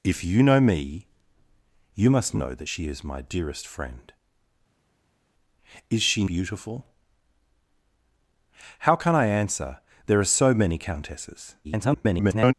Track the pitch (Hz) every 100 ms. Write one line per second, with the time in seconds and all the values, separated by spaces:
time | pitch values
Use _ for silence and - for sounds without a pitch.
0 | - 90 85 104 139 135 127 82 69 80
1 | _ _ _ _ _ _ _ _ _ -
2 | 110 135 - 80 64 64 73 - 78 69
3 | 76 69 67 90 78 69 - - 67 62
4 | - _ _ _ _ _ _ _ _ _
5 | _ _ _ _ _ _ _ - _ 113
6 | - - 95 87 - 104 - 123 - _
7 | _ _ _ _ _ _ _ _ _ _
8 | _ _ _ _ _ _ - _ - 165
9 | 175 160 110 104 104 - 69 65 _ _
10 | - 104 95 - 131 113 98 82 - 76
11 | 71 - - - - _ 76 110 127 147
12 | - - 101 107 123